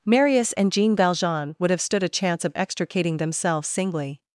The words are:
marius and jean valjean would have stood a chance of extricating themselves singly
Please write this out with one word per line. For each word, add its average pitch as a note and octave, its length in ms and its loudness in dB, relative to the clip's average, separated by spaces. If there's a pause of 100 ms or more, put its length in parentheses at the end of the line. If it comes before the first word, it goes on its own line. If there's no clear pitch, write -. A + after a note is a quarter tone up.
marius B3+ 480 4
and G3 200 2
jean G#3+ 240 2
valjean E3+ 640 0
would F3+ 100 2
have F3+ 120 0
stood G3+ 200 0
a F3 60 -2
chance F3 380 -2
of D3+ 100 -2
extricating E3+ 600 -4
themselves D#3+ 500 -2
singly D#3 540 -6 (160)